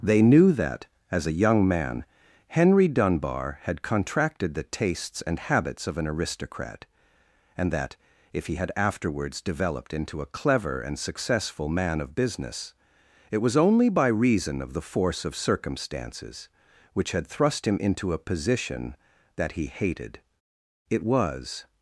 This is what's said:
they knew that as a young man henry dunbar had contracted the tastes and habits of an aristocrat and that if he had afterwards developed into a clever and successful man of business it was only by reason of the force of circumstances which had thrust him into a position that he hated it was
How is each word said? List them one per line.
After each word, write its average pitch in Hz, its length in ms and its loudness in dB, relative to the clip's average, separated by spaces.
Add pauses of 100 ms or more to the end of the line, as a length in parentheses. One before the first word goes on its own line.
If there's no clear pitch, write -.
they 107 180 6
knew 151 320 10
that 76 340 -4 (240)
as 85 160 0
a 80 60 0
young 104 340 4
man 67 380 -2 (440)
henry 190 380 6
dunbar 73 760 0
had 87 200 -4
contracted 104 720 -2
the 78 80 -4
tastes - 580 -4
and 82 180 -2
habits 98 460 -2
of 80 120 -4
an 80 100 -2
aristocrat 78 760 -6 (720)
and 90 160 -2
that 71 240 -4 (380)
if - 140 -4
he 82 80 -4
had 87 240 -4
afterwards 76 640 -2
developed 78 520 -4
into 78 280 -4
a 71 60 -6
clever 98 540 0
and 71 180 -6
successful - 680 -4
man 82 320 0
of 73 160 -6
business 85 600 -4 (560)
it 110 80 0
was 113 180 2
only 226 320 6
by 170 180 2
reason 107 540 2
of 65 120 -8
the 78 80 -2
force 90 440 -2
of 80 100 -6
circumstances - 1120 -6 (440)
which 95 180 -2
had 82 160 -2
thrust - 400 0
him 101 120 2
into 95 360 0
a 78 40 -2
position 73 760 -4 (400)
that 80 160 -2
he 78 140 -4
hated 67 540 -4 (680)
it 113 140 0
was 92 640 -2 (160)